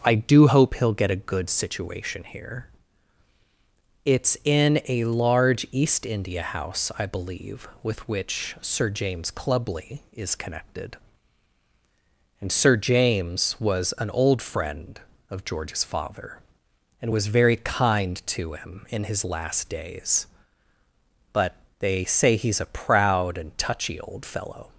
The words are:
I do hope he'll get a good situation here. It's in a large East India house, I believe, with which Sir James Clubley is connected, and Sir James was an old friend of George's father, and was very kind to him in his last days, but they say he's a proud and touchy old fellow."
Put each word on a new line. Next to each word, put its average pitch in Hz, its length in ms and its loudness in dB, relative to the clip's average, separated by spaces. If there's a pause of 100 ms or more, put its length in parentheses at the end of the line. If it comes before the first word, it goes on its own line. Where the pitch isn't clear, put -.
I 117 120 6
do 147 320 8
hope 131 320 6
he'll 117 160 2
get 101 180 2
a 95 60 2
good 95 340 -4
situation - 760 -6
here. - 400 -12 (1400)
It's 127 400 2
in 147 420 4
a 120 180 0
large 123 680 4
East 143 340 0
India 92 360 -4
house, 80 560 -6
I 104 80 -2
believe, 95 640 -8 (140)
with - 260 -6
which - 520 -4
Sir - 300 -2
James 92 420 -6
Clubley 120 680 -4 (120)
is - 220 -6
connected, - 600 -12 (1400)
and 98 120 -6
Sir 131 260 6
James 104 840 0
was 92 380 0
an 107 140 -4
old 131 300 4
friend 78 600 -6 (300)
of 92 140 -8
George's 80 380 -6
father, - 560 -8 (640)
and 117 100 -2
was 110 180 0
very 120 300 6
kind 104 680 0
to 82 260 -6
him - 360 -14
in 107 160 -4
his 104 180 -4
last 82 460 -6
days, - 580 -4 (1040)
but 92 240 0 (240)
they 95 240 0
say 117 320 2
he's 107 260 -2
a - 60 -6
proud 95 680 2
and 80 200 -12
touchy - 440 -6
old - 240 -12
fellow." - 540 -12